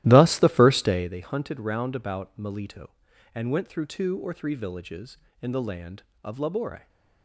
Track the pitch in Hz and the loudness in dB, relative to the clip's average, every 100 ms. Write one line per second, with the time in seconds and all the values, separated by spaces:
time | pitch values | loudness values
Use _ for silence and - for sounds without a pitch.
0 | 117 127 165 - 165 - 120 - - 90 | 10 8 8 4 2 8 6 6 0 0
1 | 90 90 - 139 147 143 107 110 127 131 | -4 -8 -8 -8 -8 -8 -6 -4 -6 -8
2 | 101 95 92 - 104 101 101 - 71 _ | -8 -8 -10 -12 -10 -8 -12 -14 -20 _
3 | _ _ _ 117 117 156 185 - 151 - | _ _ _ -8 -4 -4 -4 -8 -8 -6
4 | 190 196 180 165 151 143 98 90 85 87 | -4 -4 -8 -8 -8 -6 -8 -10 -12 -14
5 | 123 - _ _ 123 131 113 87 85 98 | -14 -20 _ _ -6 -4 -4 -8 -10 -16
6 | _ _ - 123 151 202 220 - _ _ | _ _ -14 -8 -6 -6 -8 -12 _ _
7 | _ _ | _ _